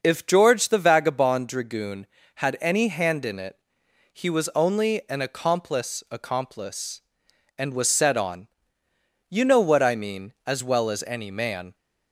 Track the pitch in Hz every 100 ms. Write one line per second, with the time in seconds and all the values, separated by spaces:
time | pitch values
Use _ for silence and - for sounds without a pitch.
0 | 165 165 - 185 220 240 - 214 170 160
1 | 151 135 127 127 120 127 117 113 104 98
2 | 98 _ _ - 139 - 170 196 226 160
3 | 170 156 123 98 95 - _ _ _ _
4 | _ - 175 160 156 - 170 208 220 214
5 | - 139 131 - 170 175 - 135 - -
6 | - 117 - 127 131 - 98 - - -
7 | _ _ _ _ _ - 139 127 123 -
8 | 151 120 95 87 104 _ _ _ _ _
9 | _ _ _ 190 262 269 175 147 127 117
10 | 104 98 98 _ - 135 127 123 113 104
11 | - 120 101 98 117 92 92 _ _ _
12 | _